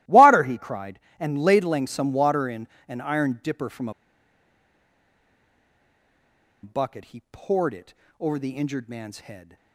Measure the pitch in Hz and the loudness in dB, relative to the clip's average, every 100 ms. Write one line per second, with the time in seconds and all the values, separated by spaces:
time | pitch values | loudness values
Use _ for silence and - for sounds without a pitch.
0 | - 202 285 220 131 120 - 110 98 95 | 6 10 10 8 0 -6 -8 -10 -12 -16
1 | _ _ 151 143 165 202 180 151 131 - | _ _ -6 0 4 4 2 -2 -4 -4
2 | 139 135 143 147 127 113 113 _ - 123 | -2 0 0 0 -4 -8 -14 _ -14 -10
3 | 143 151 143 117 156 151 120 - 117 104 | -4 -2 -2 -2 -8 -8 -10 -8 -10 -10
4 | _ _ _ _ _ _ _ _ _ _ | _ _ _ _ _ _ _ _ _ _
5 | _ _ _ _ _ _ _ _ _ _ | _ _ _ _ _ _ _ _ _ _
6 | _ _ _ _ _ _ 101 139 131 110 | _ _ _ _ _ _ -10 -6 -6 -8
7 | - 120 _ - - 196 165 95 - _ | -20 -20 _ -20 -4 -2 -2 -6 -18 _
8 | _ _ 160 147 131 131 147 139 117 117 | _ _ -6 -4 -6 -6 -6 -6 -10 -14
9 | 110 - - 98 85 - _ | -14 -16 -20 -20 -20 -20 _